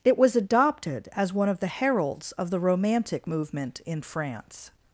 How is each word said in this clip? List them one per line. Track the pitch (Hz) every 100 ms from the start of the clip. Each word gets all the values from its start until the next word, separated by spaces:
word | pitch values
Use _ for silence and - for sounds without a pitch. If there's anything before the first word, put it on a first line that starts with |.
It | - 247
was | 262
adopted | 240 196 233 294 285 170 127 -
as | - 190
one | 196 202
of | 185
the | 185
heralds | - 269 240 143 - -
of | - 175
the | 180
romantic | 185 180 208 233 220 151 -
movement | 160 151 147 131 -
in | - 156
France. | - 160 143 113 - - - _ _